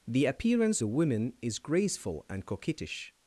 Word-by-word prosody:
The 130 Hz, +5 st, +4 dB
appearance 225 Hz, -, +3 dB
the 110 Hz, -, 0 dB
women 125 Hz, -2 st, +1 dB
is 115 Hz, -3 st, -3 dB
graceful 180 Hz, +3 st, -1 dB
and 95 Hz, -1 st, -8 dB
coquettish. -, -, -6 dB
140 Hz, 145 wpm, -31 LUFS, 115-190 Hz, -, The